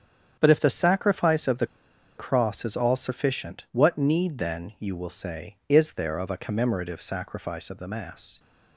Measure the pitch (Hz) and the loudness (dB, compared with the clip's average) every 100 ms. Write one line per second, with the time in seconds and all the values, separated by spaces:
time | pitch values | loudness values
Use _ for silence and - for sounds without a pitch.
0 | _ _ _ _ 151 151 139 - 175 190 | _ _ _ _ 6 6 4 4 2 4
1 | 208 - 170 160 - 127 117 _ _ _ | 0 2 2 2 0 0 -2 _ _ _
2 | _ - - 131 110 - 117 - 120 131 | _ -18 0 2 2 -2 -4 0 0 2
3 | - - 135 - - - - 113 156 151 | -2 -2 -2 -2 -8 -14 -6 4 4 4
4 | 143 160 180 131 85 82 90 - 101 87 | 0 2 -2 -4 -4 -4 -8 -8 -6 -6
5 | 87 - 92 80 87 _ _ 147 151 - | -6 -6 -6 -8 -10 _ _ 4 6 -4
6 | 80 80 92 92 - 107 123 98 90 85 | -4 -4 -6 -6 -4 -2 -2 -2 -6 -6
7 | - 92 92 101 - 85 - 92 92 110 | -6 -6 -6 -8 -8 -8 -8 -8 -10 -10
8 | 85 - - - _ _ _ | -10 -8 -8 -8 _ _ _